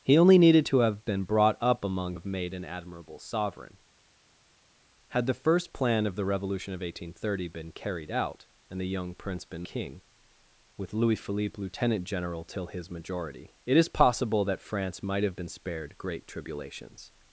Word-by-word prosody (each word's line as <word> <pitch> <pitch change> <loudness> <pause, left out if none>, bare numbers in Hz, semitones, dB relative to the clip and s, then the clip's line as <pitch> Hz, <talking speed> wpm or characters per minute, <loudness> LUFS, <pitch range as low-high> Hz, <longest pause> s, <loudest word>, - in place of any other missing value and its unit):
He 140 +3 +7
only 185 +3 +11
needed 165 -3 +9
to 135 - +4
have 110 -3 +2
been 100 -3 -1
brought 105 +2 +4
up 120 -1 +2
among 95 -2 -3
have 85 +1 -11
made 95 -2 -4
an 90 0 -8
admirable 90 -2 -11
sovereign. 105 -4 -5 1.3
Had 125 -1 0
the 130 - +1
first 165 +7 +1
plan 115 -5 +2
of 95 -3 -4
the 100 - -2
Revolution 95 0 -3
of 95 0 -7
eighteen 85 -1 -8
thirty 95 +1 -3
been 80 -1 -11
carried 85 -4 -7
out, - - -3 0.2
and 95 0 -7
the 90 - -3
young 90 -2 -5
prince 95 -1 -7
been 85 0 -10
king, - - -8 0.8
with 100 +1 -8
Louis 115 0 +3
Philippe 105 +1 -4
lieutenant 100 +1 -1
general 90 -4 -5
till 90 -1 -7
his 90 0 -10
majority, 85 -2 -8
it 130 +4 +3
is 165 0 +7
possible 110 -4 +3
that 95 -1 -2
France 95 -3 -5
might 100 +1 -1
have 100 -3 0
been 90 -1 -8
spared 80 -5 -8
great - - -7
tribulations. - - -11
95 Hz, 180 wpm, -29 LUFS, 90-110 Hz, 1.3 s, only